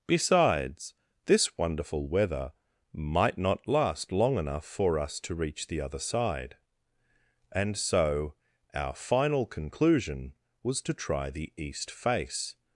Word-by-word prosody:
Besides, 150 - +4 0.3
this - - +5
wonderful 80 -3 -3
weather - - 0 0.4
might 75 +3 +1
not - - 0
last - - +1
long 120 +8 +3
enough 75 -4 -4
for 80 - +1
us 75 0 -4
to - - -6
reach 80 -2 -4
the 80 - -4
other 75 +2 -6
side. 95 - -2 0.9
And 100 +2 -1
so 75 -6 +1 0.4
our 65 -2 -3
final 135 0 +2
conclusion 80 - 0 0.3
was 125 +3 -1
to 165 - -2
try 70 - -3
the 75 +4 -9
east 75 -4 -6
face. - - -2
80 Hz, 125 wpm, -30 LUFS, 75-115 Hz, 0.9 s, this